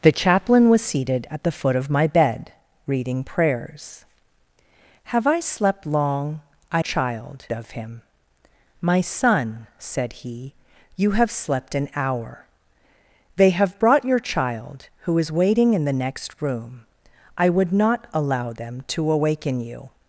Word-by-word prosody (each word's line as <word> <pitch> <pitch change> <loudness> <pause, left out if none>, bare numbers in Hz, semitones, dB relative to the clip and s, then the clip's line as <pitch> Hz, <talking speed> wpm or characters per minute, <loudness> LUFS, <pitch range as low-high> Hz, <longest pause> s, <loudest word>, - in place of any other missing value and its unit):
The 160 - +9
Chaplain 230 +8 +5
was 225 -1 +6
seated 130 - -2
at 155 0 -9
the 170 - +1
foot 135 -3 -1
of 130 +3 -2
my 145 +2 +3
bed, 155 -7 +2 0.3
reading 130 -1 -3
prayers." 150 0 -3 1.0
Have 235 +1 0
I 310 +3 +4
slept 200 - -1
long?" 150 0 -2 0.3
I 165 -1 +2
child 130 -3 -4
of 115 0 -7
him." 115 0 -12 0.8
My 175 +1 +3
son," 140 - 0
said 120 -1 -6
he," 125 +3 -11 0.4
you 205 +2 +2
have 230 +1 +3
slept 135 - -4
an 140 0 -2
hour. 130 -5 -4 0.9
They 195 -1 +8
have 195 +1 +1
brought 250 +5 +5
your 255 -1 +2
child, 130 - -5
who 170 -1 -1
is 160 -1 0
waiting 215 +7 +4
in 170 -8 +1
the 140 - 0
next 130 +3 -5
room; 120 -3 -6 0.6
I 175 0 +5
would 185 +1 +1
not 230 +4 +2
allow 135 -6 -2
them 115 +3 -11
to 155 +2 -1
awaken 155 -3 0
you." 120 +3 -10
150 Hz, 145 wpm, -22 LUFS, 130-190 Hz, 1.0 s, The